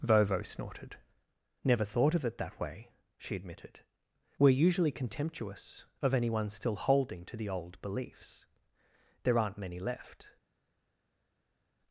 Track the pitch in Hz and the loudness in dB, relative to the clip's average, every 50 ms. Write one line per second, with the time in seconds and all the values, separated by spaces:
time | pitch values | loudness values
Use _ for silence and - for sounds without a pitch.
0 | - 120 113 107 104 95 98 92 95 - - - 117 101 - - - 127 - - | 4 6 6 6 6 4 2 -2 -2 -4 -6 -6 -6 -8 -8 -12 -12 -12 -14 -18
1 | - _ _ _ _ _ _ _ _ _ _ _ _ 135 123 107 107 101 - 120 | -20 _ _ _ _ _ _ _ _ _ _ _ _ 2 2 2 2 -2 2 2
2 | 127 151 165 170 143 120 104 - 82 82 - - 87 76 76 92 117 - _ _ | 2 4 2 0 -2 -2 -4 -4 -8 -8 -4 -6 -6 -6 -6 -12 -16 -20 _ _
3 | _ _ _ _ - - 110 92 95 90 85 - - - _ - _ _ _ _ | _ _ _ _ -8 -6 -6 -6 -6 -10 -12 -12 -14 -18 _ -20 _ _ _ _
4 | _ _ _ _ _ _ _ - 143 139 127 131 156 185 170 - 170 151 - - | _ _ _ _ _ _ _ 6 6 6 8 6 4 4 4 4 2 0 0 -2
5 | 131 113 - - 147 160 - - 117 98 98 - - - - - - _ _ _ | -4 -4 -2 -4 -4 -4 -4 -6 -8 -8 -8 -10 -12 -12 -12 -14 -16 _ _ _
6 | - 131 123 123 120 117 113 110 107 104 - - - 120 107 98 - - 139 139 | 0 0 2 2 2 2 0 0 -2 -2 -4 -2 -2 -2 -2 0 2 4 4 4
7 | 135 117 95 87 87 - - 110 110 101 95 90 82 90 92 - - 101 98 110 | 2 -2 -6 -12 -10 -10 -8 -6 -4 -2 -2 -4 -6 -8 -12 -8 -6 -4 -4 -4
8 | - - - - - - - - - _ _ _ _ _ _ _ _ _ _ _ | -6 -6 -12 -16 -14 -14 -14 -14 -16 _ _ _ _ _ _ _ _ _ _ _
9 | _ _ _ _ _ 127 117 117 110 101 98 104 101 90 87 87 92 117 123 - | _ _ _ _ _ 2 4 4 2 0 -2 -6 -6 -6 -6 -4 -4 -4 -6 -6
10 | - - - _ - - _ _ _ _ _ _ _ _ _ _ _ _ _ _ | -10 -20 -20 _ -20 -20 _ _ _ _ _ _ _ _ _ _ _ _ _ _
11 | _ _ _ _ _ _ _ _ _ _ _ _ _ _ _ _ _ _ | _ _ _ _ _ _ _ _ _ _ _ _ _ _ _ _ _ _